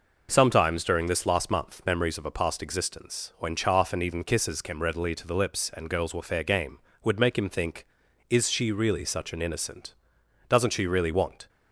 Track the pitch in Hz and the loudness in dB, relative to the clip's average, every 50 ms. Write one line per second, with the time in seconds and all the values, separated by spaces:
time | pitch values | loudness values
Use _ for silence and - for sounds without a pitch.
0 | _ _ _ _ _ - - 139 131 123 113 113 85 80 82 85 - - 92 82 | _ _ _ _ _ 2 6 6 6 8 8 6 6 6 2 0 0 2 2 2
1 | 82 87 90 - - 95 87 87 - - 98 85 - - - - - 92 90 85 | 2 0 0 0 2 2 2 2 2 0 -2 -2 -2 -6 -14 -6 -2 -2 0 2
2 | 87 82 80 85 76 78 - - 92 82 - - 82 73 87 92 - - - 78 | 0 -2 -2 -4 -8 -8 -2 0 0 0 0 -4 -8 -6 -4 -4 -4 -4 -6 -10
3 | - - - - - - _ _ - 82 82 - - 101 92 95 95 - - 92 | -14 -12 -10 -10 -12 -12 _ _ -4 -4 -4 0 2 4 4 4 4 2 0 -2
4 | 87 87 85 87 82 - 120 110 - - 78 - - - 85 76 82 82 80 85 | -2 -2 -2 -4 -2 0 0 0 0 -2 -6 -8 -8 -8 -6 -4 -4 -2 -2 -2
5 | 85 87 82 - - 85 85 92 98 87 - - - - - - 80 80 92 85 | -2 -2 -4 -6 -6 -4 0 0 0 0 -2 -4 -6 -6 -6 -10 -6 -4 -2 -2
6 | 85 80 - 85 - - 92 82 78 - 101 95 76 67 71 - _ _ _ _ | -2 -2 -4 -10 -6 -4 -4 -2 0 0 0 0 0 -6 -10 -18 _ _ _ _
7 | - 110 104 98 120 123 - - 104 92 - 95 85 82 - - - _ _ _ | -2 -2 2 2 2 2 2 0 -2 0 -2 -2 -2 -2 -4 -10 -20 _ _ _
8 | _ _ _ _ _ _ 120 120 113 - - - 123 110 104 101 113 110 95 - | _ _ _ _ _ _ 2 2 2 2 0 0 0 0 0 0 0 0 0 0
9 | - - - 90 80 - - 82 85 85 78 80 - - - 90 - - _ _ | -4 -4 -6 -6 -6 -6 -6 -4 -4 -4 -2 -4 -6 -8 -8 -14 -18 -20 _ _
10 | _ _ _ _ _ _ _ _ _ _ 120 120 120 113 - - 98 87 90 92 | _ _ _ _ _ _ _ _ _ _ 4 4 4 2 0 0 0 2 2 2
11 | 85 82 82 95 87 - - _ - _ _ _ _ _ | 2 2 2 0 0 0 -4 _ -20 _ _ _ _ _